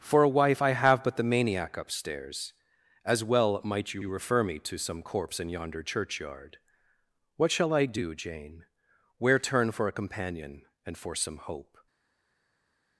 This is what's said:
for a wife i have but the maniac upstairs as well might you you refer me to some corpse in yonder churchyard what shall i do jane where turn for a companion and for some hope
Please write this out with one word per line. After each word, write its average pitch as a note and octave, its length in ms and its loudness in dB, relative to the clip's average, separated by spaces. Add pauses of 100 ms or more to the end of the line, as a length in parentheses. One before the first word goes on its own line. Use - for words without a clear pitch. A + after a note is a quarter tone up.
for D3 220 6
a D3 60 6
wife C#3 340 4
i C3+ 80 4
have C3 340 6
but B2+ 100 2
the A#2 80 0
maniac A#2 540 2
upstairs D2 760 -8 (520)
as A2+ 180 0
well A2 400 2
might G#2 300 -4
you G2 100 -8
you G2 100 -6
refer F#2+ 320 0
me F2+ 180 -2
to - 180 -10
some E2 260 -6
corpse - 340 -6
in E2+ 120 -6
yonder D#2+ 340 -8
churchyard C#2+ 760 -8 (760)
what D#3+ 160 2
shall D#3+ 220 0
i C#3+ 140 4
do F#2 280 -4
jane D#2 480 -12 (540)
where B2+ 200 6
turn A#2+ 360 2
for G#2 160 0
a - 100 -6
companion F2 680 -6 (180)
and E2+ 100 -8
for E2 200 -10
some D#2 240 -6
hope - 420 -12 (1200)